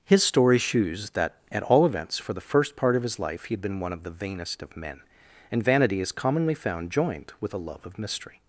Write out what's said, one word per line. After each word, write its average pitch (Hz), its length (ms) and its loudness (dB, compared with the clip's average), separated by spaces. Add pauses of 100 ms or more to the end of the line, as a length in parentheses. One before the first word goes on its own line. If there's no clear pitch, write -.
His 196 200 6
story 123 340 6
shews 101 540 0
that 82 240 -2 (160)
at 107 120 -4
all 151 260 6
events 90 320 -4
for - 140 -8
the 90 80 -6
first - 360 0
part 123 200 2
of 120 60 0
his 117 160 -6
life 82 260 -6
he - 80 -6
had 104 80 -4
been 98 200 -4
one 90 120 -4
of 85 100 -10
the 87 80 -10
vainest 90 520 -8
of - 140 -16
men, 76 240 -12 (500)
and 117 120 -2
vanity 123 380 2
is 92 100 -4
commonly 156 440 -2
found 87 360 -6
joined 117 500 -4
with 104 120 -6
a 101 60 -6
love 80 260 -12
of 90 140 -14
mystery. - 500 -10